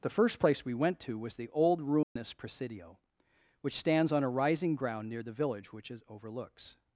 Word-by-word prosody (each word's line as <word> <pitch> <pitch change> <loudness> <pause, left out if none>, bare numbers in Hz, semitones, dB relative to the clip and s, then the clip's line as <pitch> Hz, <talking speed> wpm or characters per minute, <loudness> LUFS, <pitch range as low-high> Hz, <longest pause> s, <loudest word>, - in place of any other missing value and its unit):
The - - -2
first 225 +2 +3
place 140 -1 +4
we 125 - -3
went 165 +8 +1
to 120 -4 -6
was 115 +1 -8
the 120 -1 -8
old 165 +3 +4
ruinous 145 -6 -1
presidio, 100 -9 -10 0.6
which 140 - -3
stands 160 -1 +3
on 145 -1 +3
a 130 - +1
rising 155 +6 +2
ground 115 -5 -4
near 115 0 -6
the 115 - -10
village, 110 -6 -3
which 110 +3 -13
it 120 -2 -13
overlooks. 110 +3 -12
130 Hz, 200 wpm, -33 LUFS, 115-150 Hz, 0.6 s, place